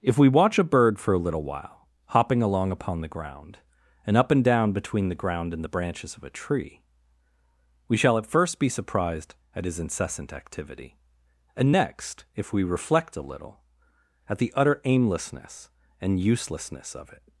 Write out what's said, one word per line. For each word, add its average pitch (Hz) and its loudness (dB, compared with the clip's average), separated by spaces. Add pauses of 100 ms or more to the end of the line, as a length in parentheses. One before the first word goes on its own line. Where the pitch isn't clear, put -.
If 123 2
we 143 10
watch 170 6
a 196 4
bird 120 4
for - 0
a 92 2
little 80 -2
while - -12 (200)
hopping 120 2
along 95 2
upon 85 -6
the 80 -8
ground, 76 -12 (460)
and 107 4
up 127 4
and 139 4
down 117 4
between 98 -2
the 90 -2
ground 85 -4
and 80 -6
the 80 -8
branches 87 -6
of 71 -20
a 69 -14
tree, - -8 (1040)
we 113 2
shall 117 2
at 110 -2
first 170 0
be 139 0
surprised 85 -4 (200)
at 90 -8
his 85 -6
incessant 82 -8
activity, 69 -16 (580)
and 139 2
next, - -4 (120)
if - -8
we 101 0
reflect 92 -2
a 76 -8
little, 67 -14 (680)
at - -4
the 120 0
utter 139 4
aimlessness 123 0 (300)
and 95 0
uselessness 90 -2
of 73 -14
it. - -20